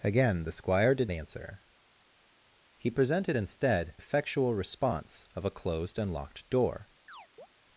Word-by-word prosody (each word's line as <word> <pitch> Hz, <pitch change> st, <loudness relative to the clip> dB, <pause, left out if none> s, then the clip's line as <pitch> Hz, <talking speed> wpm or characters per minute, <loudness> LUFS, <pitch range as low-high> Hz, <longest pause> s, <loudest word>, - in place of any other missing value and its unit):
Again 105 Hz, -5 st, +3 dB
the 80 Hz, -, -5 dB
squire 95 Hz, +9 st, +4 dB
did 130 Hz, -7 st, 0 dB
answer. 80 Hz, -4 st, -7 dB, 1.2 s
He -, -, -1 dB
presented 155 Hz, +4 st, +2 dB
instead 85 Hz, -6 st, +1 dB
effectual 140 Hz, -4 st, 0 dB
response 95 Hz, -3 st, 0 dB
of -, -, -6 dB
a -, -, 0 dB
closed 85 Hz, +6 st, -4 dB
and 105 Hz, -4 st, -1 dB
locked 70 Hz, -3 st, -9 dB
door. -, -, +1 dB
100 Hz, 125 wpm, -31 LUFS, 85-130 Hz, 1.2 s, squire